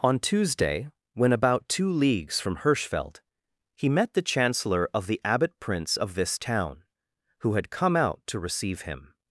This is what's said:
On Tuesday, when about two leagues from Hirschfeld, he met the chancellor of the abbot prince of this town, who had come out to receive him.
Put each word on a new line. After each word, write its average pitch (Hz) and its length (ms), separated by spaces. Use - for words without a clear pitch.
On 127 140
Tuesday, 131 680
when 123 180
about 123 380
two 190 220
leagues 139 480
from 92 180
Hirschfeld, - 640
he - 120
met 170 280
the 180 80
chancellor 120 720
of 101 100
the 107 180
abbot 117 360
prince 87 360
of 98 200
this 90 240
town, 87 440
who 110 120
had 101 160
come 180 260
out 139 300
to - 140
receive 87 420
him. 71 320